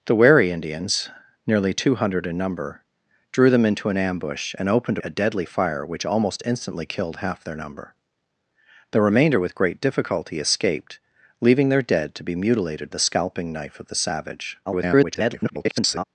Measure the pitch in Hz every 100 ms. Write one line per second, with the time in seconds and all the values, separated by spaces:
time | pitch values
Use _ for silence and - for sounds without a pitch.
0 | - 110 123 151 92 85 78 78 92 -
1 | - - _ _ - 104 95 - 143 117
2 | 107 92 87 85 95 85 71 - _ _
3 | _ _ _ - 131 123 110 101 110 95
4 | 95 87 78 73 - - 95 117 - 113
5 | 87 78 104 101 82 - 90 73 76 82
6 | 82 107 101 - - 123 - 85 80 -
7 | 85 80 92 87 - 78 73 67 - _
8 | _ _ _ _ _ _ _ - _ 117
9 | 104 107 156 117 87 - 92 87 135 131
10 | - 90 - 78 76 - 101 73 _ -
11 | _ _ _ _ 120 127 135 135 123 87
12 | 76 - 80 87 104 117 85 76 76 78
13 | - - 87 - 85 78 73 - - -
14 | - 80 73 - - - 95 92 87 139
15 | 85 - 117 - - - - - - -
16 | 98